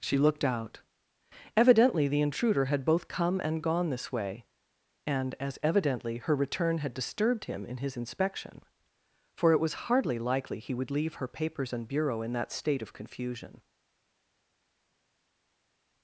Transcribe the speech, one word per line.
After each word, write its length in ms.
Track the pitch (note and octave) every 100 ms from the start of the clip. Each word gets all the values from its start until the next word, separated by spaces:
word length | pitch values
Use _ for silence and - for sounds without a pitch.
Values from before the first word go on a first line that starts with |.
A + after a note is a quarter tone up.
She 160 | - C#3
looked 260 | D3 D3+
out. 380 | C3+ A#2 A2+ - _ _ _ _ _ - -
Evidently 520 | - A#3 G#3+ B3 E3+ C#3+
the 140 | D3
intruder 440 | D3 - A#3+ C#3+
had 180 | C3+ C#3+
both 240 | C3 E3 -
come 320 | - F3 F#3+
and 240 | D#3 D#3+
gone 280 | D#3+ E3+ F3+
this 200 | B2 -
way, 340 | A#2+ G2 A2 - _ _ _ _ _
and 300 | - C3+ C3 -
as 200 | C#3 -
evidently 540 | D3+ F#3+ D3+ B2+ A#2 A#2
her 180 | -
return 440 | C#3 C#3 - E3+ E3
had 140 | C#3+
disturbed 520 | A#2+ - - A3 A#3
him 200 | - F#2
in 120 | G#2 B2+
his 180 | C#3
inspection, 640 | C3 A#2+ - F#3+ - - - _ _ _ _ _ _ _
for 180 | - E3
it 60 | D#3
was 260 | D#3 -
hardly 340 | - B3+ G3 A#2+
likely 400 | A#2+ C3 - G2+
he 140 | -
would 180 | B2 B2+
leave 240 | C#3+ D#3
her 120 | - B2+
papers 440 | - D#3 - C3
and 160 | A#2+ A2+
bureau 340 | C#3 D3+ A2+
in 120 | A2+
that 180 | A#2+ -
state 300 | - - C#3
of 120 | A2
confusion. 680 | - G#3+ - B2 B2 - - _ _ _ _ _ _ _ _ _ _ _ _ _ _ _ _ _ _ _ _ _ _ _ _